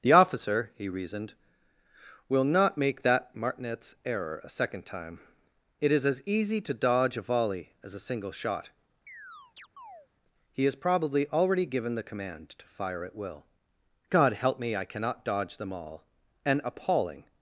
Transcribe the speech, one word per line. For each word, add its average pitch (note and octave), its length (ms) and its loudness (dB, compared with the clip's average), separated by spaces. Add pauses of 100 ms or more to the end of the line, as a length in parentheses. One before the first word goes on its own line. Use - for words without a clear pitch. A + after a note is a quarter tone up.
"The C3 120 6
officer," A#2+ 600 4
he G2 140 -6
reasoned, F#2+ 460 -6 (920)
"will C3 160 4
not F3+ 340 4
make C#3 260 0
that B2+ 320 4
martinet's A#2 600 -6 (100)
error F2+ 380 -4
a - 60 -16
second - 360 -4
time. E2+ 340 -10 (600)
It D3 120 4
is C#3+ 140 4
as C#3 200 0
easy G#3+ 360 0
to D#3 120 -6
dodge B2 440 2
a G#2+ 40 -4
volley G#2+ 520 0 (100)
as F#2+ 100 -12
a G2 60 -10
single G2+ 320 -6
shot. - 380 -4 (1800)
He C3+ 120 -2
has C3+ 120 0
probably D3 520 0
already F#3 380 2
given A#2+ 280 -4
the A2+ 100 -4
command F#2 460 -10
to - 160 -20
fire F#2 380 -6
at F2+ 120 -12
will. F#2 300 -10 (640)
God C#3 240 6
help C3 240 0
me, A#2 180 -4
I F#2+ 100 -4
cannot A#2 380 -4
dodge G2+ 340 -2
them G2 140 -8
all!" D#2+ 320 -10 (400)
An C#3 200 2
appalling G2+ 640 -2 (140)